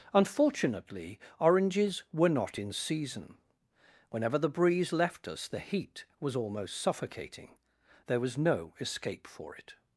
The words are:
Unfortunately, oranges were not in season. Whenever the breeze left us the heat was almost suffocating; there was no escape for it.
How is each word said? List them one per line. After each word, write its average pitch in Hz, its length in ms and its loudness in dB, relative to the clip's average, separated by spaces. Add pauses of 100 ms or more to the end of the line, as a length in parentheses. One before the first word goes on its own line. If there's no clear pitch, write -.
(120)
Unfortunately, 107 1040 2 (200)
oranges 190 640 4 (100)
were 170 160 4
not 120 300 0
in 104 140 -6
season. 139 640 -6 (760)
Whenever 117 280 0
the 151 120 2
breeze 175 420 2
left 170 360 0
us - 200 -10
the - 120 -6
heat - 460 -6 (140)
was 135 160 -2
almost 107 420 -4
suffocating; - 800 -4 (480)
there 123 140 2
was 123 180 -2
no 117 420 0
escape - 460 -6
for 73 280 -14
it. - 200 -20 (220)